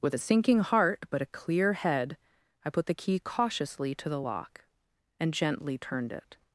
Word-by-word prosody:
With 145 -2 +1
a - - +1
sinking 225 - +5
heart 220 +2 +3
but 140 -1 -1
a - - -1
clear 180 +8 +1
head 155 -5 -1 0.5
I 150 - -3
put 170 +1 -1
the 175 - 0
key 190 +3 -1
cautiously 145 - -2
to - - -8
the 145 -2 -3
lock 125 -6 -7 0.5
and 165 0 0
gently 145 -4 -1
turned 125 -5 -5
it. - - -13
155 Hz, 185 wpm, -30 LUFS, 140-190 Hz, 0.5 s, sinking